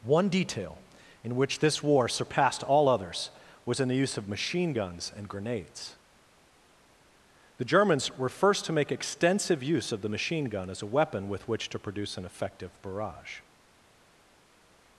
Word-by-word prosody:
One 155 - +4
detail 185 -2 -2 0.4
in 120 +2 -5
which 135 +1 +1
this 155 +1 +3
war 145 -5 +5
surpassed - - +1
all 140 0 +6
others 95 -9 +1 0.4
was 120 +3 -1
in 130 -1 +1
the 125 - +1
use 135 0 +1
of 100 - -7
machine 170 - -1
guns 90 -8 -4
and 100 -1 -12
grenades. 100 -3 -8 1.6
The 125 - -3
Germans 165 - +4
were 130 -1 -2
first 200 +5 +3
to 165 - -3
make 145 -3 +1
extensive 170 +2 +1
use 160 -3 0
of 110 -5 -4
the 110 - -3
machine 145 +9 -1
gun 100 -7 -5
as 95 - -9
a - - -7
weapon 120 -7 +1
with 100 +1 -8
which 110 -1 -2
to - - -7
produce 105 0 -7
an 90 - -9
effective - - -10
barrage. 100 +1 -9
125 Hz, 160 wpm, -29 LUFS, 105-155 Hz, 1.6 s, all